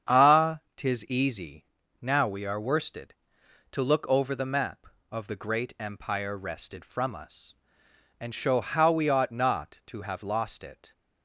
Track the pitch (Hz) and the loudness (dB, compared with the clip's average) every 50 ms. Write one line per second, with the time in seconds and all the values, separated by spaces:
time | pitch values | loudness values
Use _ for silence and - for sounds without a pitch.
0 | _ - 127 131 135 143 151 156 160 160 160 156 _ _ _ - - 131 127 117 | _ 4 6 8 10 10 8 6 6 2 -2 -8 _ _ _ -4 -2 0 0 0
1 | 117 - 127 127 135 139 117 98 87 76 69 - _ _ _ _ _ _ _ _ | -2 -2 0 0 0 0 0 -4 -6 -8 -12 -18 _ _ _ _ _ _ _ _
2 | 123 123 139 147 135 107 98 101 101 98 101 107 107 123 147 156 - - - - | -4 -2 0 0 0 0 -2 -4 -4 -4 -4 -4 -2 -2 -2 0 -2 -4 -8 -10
3 | 69 _ - _ _ _ _ _ _ _ - _ _ _ - 139 131 131 147 151 | -14 _ -20 _ _ _ _ _ _ _ -20 _ _ _ -4 -2 2 2 2 2
4 | - - 131 139 135 127 135 123 131 131 135 143 127 90 - _ _ - _ _ | 4 2 2 2 2 0 -2 -4 -4 -2 0 -2 -2 -2 -6 _ _ -20 _ _
5 | _ _ - 113 107 104 107 95 - 104 110 113 123 123 - - 110 104 104 - | _ _ -8 -8 -6 -6 -8 -6 -2 -2 -2 -2 -2 -4 -8 -8 -8 -8 -8 -8
6 | - - 104 101 101 101 104 98 95 92 80 - - - - - - _ - 135 | -6 -4 -2 -2 -2 -4 -6 -6 -6 -6 -6 -6 -6 -8 -8 -14 -16 _ -4 -4
7 | 131 131 104 78 76 - - - - - - _ _ _ _ _ _ _ _ _ | -4 -4 -4 -10 -14 -14 -16 -16 -16 -18 -18 _ _ _ _ _ _ _ _ _
8 | _ _ _ _ 117 120 110 - - 143 127 123 107 - - 160 160 165 165 160 | _ _ _ _ -10 -8 -8 -2 2 4 4 2 2 0 2 4 4 4 4 4
9 | 156 147 139 131 131 - 117 117 127 131 110 80 73 _ - - _ - - 104 | 2 2 4 2 2 0 0 0 0 0 0 0 -6 _ -18 -20 _ -12 -12 -10
10 | 101 104 95 90 - 98 104 113 113 - - - - 71 67 _ - - _ _ | -6 -6 -8 -6 -4 -2 -2 -2 -2 -4 -8 -10 -12 -14 -16 _ -20 -20 _ _
11 | _ _ _ _ | _ _ _ _